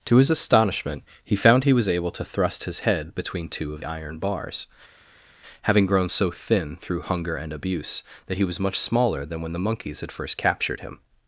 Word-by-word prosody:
To 120 Hz, -, +5 dB
his 135 Hz, +4 st, +7 dB
astonishment 110 Hz, -, +3 dB, 0.2 s
he -, -, 0 dB
found 115 Hz, +5 st, +6 dB
he 140 Hz, -1 st, +5 dB
was 120 Hz, -5 st, +3 dB
able 85 Hz, -1 st, 0 dB
to -, -, -4 dB
thrust -, -, 0 dB
his -, -, -1 dB
head -, -, -1 dB
between 85 Hz, -3 st, -5 dB
two 75 Hz, -2 st, -4 dB
of 75 Hz, -, -12 dB
iron 80 Hz, -1 st, -8 dB
bars, 100 Hz, 0 st, -4 dB, 0.9 s
having 105 Hz, -2 st, +4 dB
grown 95 Hz, -1 st, +2 dB
so 90 Hz, 0 st, +4 dB
thin 85 Hz, -4 st, -2 dB
through 90 Hz, -1 st, -6 dB
hunger 85 Hz, -3 st, -3 dB
and 80 Hz, 0 st, -8 dB
abuse, 80 Hz, +1 st, -2 dB, 0.2 s
that 95 Hz, -, -5 dB
he 100 Hz, -, +3 dB
was 90 Hz, -1 st, -3 dB
much 95 Hz, 0 st, 0 dB
smaller 115 Hz, -, +2 dB
than 80 Hz, +2 st, -8 dB
when 80 Hz, 0 st, -7 dB
the 90 Hz, +3 st, -3 dB
monkeys 110 Hz, -10 st, -4 dB
had -, -, -8 dB
first -, -, -5 dB
captured -, -, 0 dB
him. -, -, -13 dB
90 Hz, 200 wpm, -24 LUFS, 80-105 Hz, 0.9 s, his